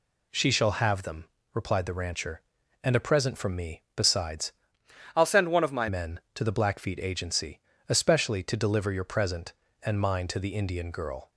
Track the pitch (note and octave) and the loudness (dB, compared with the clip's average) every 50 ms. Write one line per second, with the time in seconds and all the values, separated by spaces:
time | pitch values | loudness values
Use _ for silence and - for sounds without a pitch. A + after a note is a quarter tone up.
0 | _ _ _ _ _ _ - - - C#3 A#2+ - A#2 G#2+ F#2+ - A#2 G#2+ G2+ F#2+ | _ _ _ _ _ _ -6 0 2 2 2 4 2 2 2 2 2 2 2 0
1 | F#2+ F2 D#2 D#2+ - _ _ _ _ _ _ A2+ - - A2 F#2+ F2+ F#2 F2 F#2 | -2 -8 -10 -10 -12 _ _ _ _ _ _ -8 0 0 0 0 0 -2 -4 -4
2 | F2+ F2 E2+ - - E2 D#2+ - _ _ _ _ _ _ _ _ - C3 B2 A#2+ | -4 -4 -6 -6 -6 -8 -10 -12 _ _ _ _ _ _ _ _ -2 0 0 2
3 | - - D#3 D3 B2 C3 - - - G2+ F2+ F2+ F2 E2 D#2 - _ _ _ - | 2 4 2 2 2 0 -4 -4 -4 -4 -4 -4 -6 -8 -10 -12 _ _ _ 2
4 | G#2+ - - G2 E2+ D#2+ D#2+ D#2+ - - _ _ _ _ _ _ _ _ - - | 2 2 2 2 -2 -4 -6 -8 -8 -10 _ _ _ _ _ _ _ _ -20 -20
5 | - - - E3 E3 - - G3+ F#3 E3+ E3+ F3 D#3+ D3 C#3 B2 A2+ A2 G2 F2+ | -20 -2 4 4 4 6 6 4 4 6 4 2 2 2 0 -2 -2 0 -2 -2
6 | E2+ D#2+ E2 - _ _ _ - A#2 A2 G2 A2+ G#2+ G2+ G2 - - F#2+ F2+ - | -4 -6 -8 -12 _ _ _ -2 0 0 2 2 2 0 0 -2 -6 -6 -6 -4
7 | F#2 F#2+ F#2 - F2+ E2+ - - E2 D2+ - _ _ _ _ _ _ - A#2+ - | -4 -4 -4 -4 -4 -2 -4 -4 -4 -4 -12 _ _ _ _ _ _ 0 0 4
8 | - - E3 D3 - - A2 F#2+ F2 - - G#2+ A2+ G#2 G#2+ G#2+ F#2+ G#2 F#2+ F#2 | 6 6 4 4 4 0 -2 -2 -2 -2 -2 0 0 2 2 2 0 0 -2 -2
9 | F2+ - - A2+ G#2 F2+ F2+ E2+ E2 - - _ _ _ _ _ - A2+ G#2 G2+ | -4 -2 0 0 0 0 -2 -6 -8 -12 -18 _ _ _ _ _ -4 -2 0 0
10 | G2+ G2 F#2+ F#2 F2+ E2+ - G#2 F#2 G2+ F2+ G#2+ G2+ F#2 F2+ E2+ E2+ E2+ E2+ - | 2 0 0 0 -2 -4 -4 -4 -4 -4 -2 -2 -2 -2 -2 -4 -6 -6 -6 -6
11 | D#2+ D2 C2+ C2 - _ _ | -6 -6 -6 -8 -12 _ _